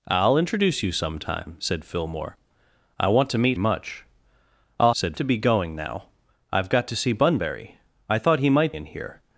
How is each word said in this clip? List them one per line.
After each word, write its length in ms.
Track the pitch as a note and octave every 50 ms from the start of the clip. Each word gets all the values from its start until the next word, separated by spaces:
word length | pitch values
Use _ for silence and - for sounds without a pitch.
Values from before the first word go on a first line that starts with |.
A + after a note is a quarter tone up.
| _
"I'll 280 | - F#2+ F2+ F#2+ A2 C3+
introduce 460 | D#3 F3 - - G3+ G3+ F#3 D3+ -
you 100 | - F#2
sometime,' 640 | E2 - E2+ D#2+ D#2 D#2 - - E2 E2 E2 E2 E2 E2
said 260 | - - F2+ D#2+ D#2+
Fillmore. 500 | - - F2 E2 D#2+ D#2+ D#2 D2+ - - _ _ _ _ _ _ _ _ _ _ _ _ -
"I 80 | - F#2+
want 200 | G#2+ B2 C#3 C3+
to 80 | -
meet 220 | A2+ A#2+ B2+ B2+
much." 500 | E2+ G2 A2 G2 D2+ - - - - - _ _ _ _ _ _ _ _ _ _ _ _ _ _ -
"I'll 140 | A#2+ A#2
said 260 | A#2+ - - F2 D#2
to 80 | - D3+
be 120 | C3 B2+
going 400 | A2 A2+ B2 A2+ G#2 F2+ E2 D#2+
now. 300 | D#2 D2+ B1+ A#1+ F#2 - _ _ _ _ _ _ _ _ _
I've 200 | - G2 F#2+ F#2
got 180 | - B2 A#2+ -
to 80 | A#2
see 160 | - - B2+
Bunbury. 680 | A2 G2+ C#3 E3 E3 G#2+ E2+ D2+ C#2 A1 G#1 - - _ _ _ _ _ _ -
I 100 | G#2+ A2+
thought 220 | - E3+ D#3+ C#3
he 80 | C3+ C#3+
might 260 | C#3 D3 D#3+ D#3 D3+
in 120 | D3+ -
here." 340 | - - - - - - _ _ _ _